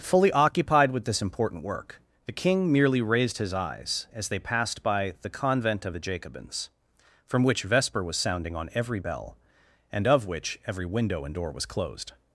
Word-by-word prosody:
Fully 185 +1 +6
occupied 150 -1 +6
with 125 -4 -4
this 110 -3 0
important 100 -3 -3
work, - - -8 0.2
the - - -9
king 185 -1 +2
merely 140 -3 +5
raised 115 0 +2
his 100 -4 -4
eyes 95 -1 -3
as 105 -3 -5
they 100 -2 -3
passed 115 -1 -2
by 100 -2 0
the - - -7
convent 115 -7 0
of 95 -2 -6
the 90 - -8
Jacobins, 90 +2 -7 0.6
from 125 0 +2
which 130 -2 +3
vesper 120 0 +2
was 85 -2 -3
sounding 85 -1 -1
on 80 0 -7
every 120 -2 -2
bell, 95 - -7 0.6
and 105 +3 -1
of 140 -6 +6
which 85 -4 -5
every 95 -1 -5
window 100 -6 -2
and 75 - -9
door 85 -1 -5
was - - -5
closed. - - -6
110 Hz, 185 wpm, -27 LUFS, 95-130 Hz, 0.6 s, Fully